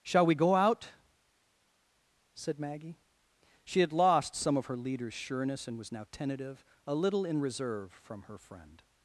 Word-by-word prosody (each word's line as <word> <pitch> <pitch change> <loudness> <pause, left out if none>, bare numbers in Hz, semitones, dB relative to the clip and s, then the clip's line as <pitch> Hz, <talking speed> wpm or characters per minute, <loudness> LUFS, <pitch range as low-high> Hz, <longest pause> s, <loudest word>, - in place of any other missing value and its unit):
"Shall 180 -1 +5
we 165 -1 +5
go 170 +5 +5
out?" 205 +5 +4 1.5
said 155 -2 -6
Maggie. 150 +3 -9 0.7
She 185 - +2
had 170 -3 +3
lost 180 +3 +5
some 150 -3 +1
of 130 - -2
her 130 -1 -5
leader's 120 -3 -6
sureness, 135 0 -5
and 115 -1 -8
was 110 0 -12
now 105 -2 -10
tentative, 135 -2 -7 0.2
a 145 - -2
little 195 +4 +1
in 155 -4 -1
reserve 115 -8 -5
from 105 -3 -15
her 105 +2 -16
friend. 80 -5 -21
135 Hz, 165 wpm, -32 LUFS, 115-165 Hz, 1.5 s, Shall